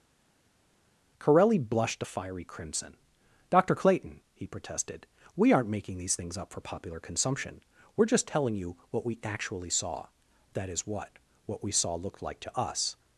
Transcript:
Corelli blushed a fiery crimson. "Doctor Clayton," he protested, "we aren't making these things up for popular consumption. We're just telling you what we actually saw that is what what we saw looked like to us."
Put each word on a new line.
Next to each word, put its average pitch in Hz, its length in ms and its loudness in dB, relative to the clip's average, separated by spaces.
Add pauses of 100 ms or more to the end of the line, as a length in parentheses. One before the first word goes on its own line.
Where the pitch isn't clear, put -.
(1160)
Corelli 190 400 8
blushed 113 440 0
a - 40 -6
fiery 92 420 -8
crimson. 80 520 -10 (540)
"Doctor 175 260 6
Clayton," 160 460 2 (120)
he 98 120 -12
protested, - 600 -10 (300)
"we 240 160 6
aren't 127 160 4
making 101 300 -4
these 90 180 -2
things 90 240 -6
up 90 160 -10
for - 80 -10
popular - 380 -10
consumption. - 640 -4 (320)
We're 226 100 6
just 226 220 2
telling 131 280 2
you 90 220 -4 (140)
what 117 160 -2
we 113 160 -4
actually 92 480 -6
saw - 380 -4 (440)
that 95 160 -4
is 85 160 -6
what 104 320 -8 (300)
what 104 160 -6
we 110 80 -4
saw 90 240 0
looked 90 260 -8
like 76 200 -8
to - 140 -12
us." - 400 -4 (220)